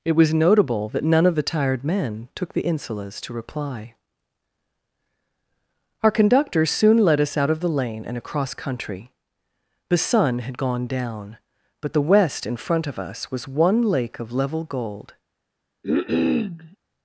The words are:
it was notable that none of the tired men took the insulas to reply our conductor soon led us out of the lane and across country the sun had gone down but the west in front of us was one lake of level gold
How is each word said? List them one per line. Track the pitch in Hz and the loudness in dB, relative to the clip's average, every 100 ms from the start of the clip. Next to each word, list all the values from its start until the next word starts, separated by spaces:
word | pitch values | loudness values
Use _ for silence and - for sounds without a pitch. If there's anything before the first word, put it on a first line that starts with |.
it | 165 | 2
was | 156 156 | 4 4
notable | 160 160 208 139 110 110 | 4 4 4 4 -2 -2
that | 127 | -2
none | 160 160 180 | 2 4 4
of | |
the | 156 | 2
tired | 147 165 139 131 | -2 0 0 0
men | 139 196 131 107 120 | -2 -2 -2 -6 -10
took | - 175 | -8 -4
the | 170 | -2
insulas | 175 156 - 107 101 - | -2 -4 -4 -6 -6 -10
to | - | -8
reply | 117 - 151 147 120 117 _ _ _ _ _ _ _ _ _ _ _ _ _ _ _ _ _ _ _ _ _ | -8 -8 -6 -6 -8 -10 _ _ _ _ _ _ _ _ _ _ _ _ _ _ _ _ _ _ _ _ _
our | - | 2
conductor | 220 208 247 294 165 | 4 4 4 4 0
soon | 160 - 214 226 | 0 4 4 6
led | 196 147 | 4 4
us | 147 151 | 2 0
out | 143 | 0
of | 160 | 0
the | 170 | 0
lane | 147 123 110 | -2 -2 -6
and | - 120 | -6 -8
across | - 151 131 | -6 -4 -4
country | - - 127 - 95 120 _ _ _ _ _ _ _ _ | -6 -8 -6 -6 -10 -10 _ _ _ _ _ _ _ _
the | 170 | 0
sun | - 233 147 123 | 2 2 2 0
had | 120 123 | -6 -4
gone | 131 123 123 | -2 -2 -2
down | 131 123 110 101 110 _ _ _ _ | -4 -4 -6 -10 -14 _ _ _ _
but | 139 | -2
the | 147 | 0
west | 147 202 165 - - | 4 4 4 -2 -6
in | 117 | -6
front | - 165 156 | -2 -2 -2
of | 120 | -6
us | 90 107 - | -10 -10 -8
was | 127 - | -8 -6
one | 135 170 226 | 2 2 4
lake | 233 151 117 - | 2 0 -2 -6
of | 117 | -6
level | 123 139 160 | -2 -2 -4
gold | 160 131 113 104 - _ _ _ _ _ _ _ - 254 277 247 247 240 202 165 160 - _ _ | -6 -6 -6 -10 -16 _ _ _ _ _ _ _ -2 -2 0 0 2 0 -2 -8 -16 -20 _ _